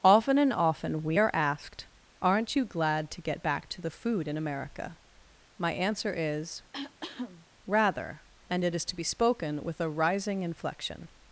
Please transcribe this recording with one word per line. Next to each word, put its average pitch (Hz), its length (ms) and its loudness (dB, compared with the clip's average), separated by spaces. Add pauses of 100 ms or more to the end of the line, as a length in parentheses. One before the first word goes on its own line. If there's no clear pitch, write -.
Often 220 360 8
and 285 120 6
often 160 520 0
we 160 160 2
are 214 160 4
asked, - 540 -2 (360)
"Aren't 202 320 2
you 269 100 2
glad 156 460 0
to - 100 -12
get 156 220 -4
back 147 280 -2
to - 100 -10
the 170 100 -4
food 196 380 -2
in 147 80 -2
America?" 151 600 -6 (600)
My 170 160 -2
answer 202 440 -2
is, 156 460 -4 (1040)
"Rather," 185 560 0 (300)
and 180 140 0
it 170 100 0
is 165 120 -2
to - 100 -6
be 170 80 -6
spoken 170 580 0
with 165 180 -6
a 160 80 0
rising 190 540 0
inflection. 165 680 -6 (220)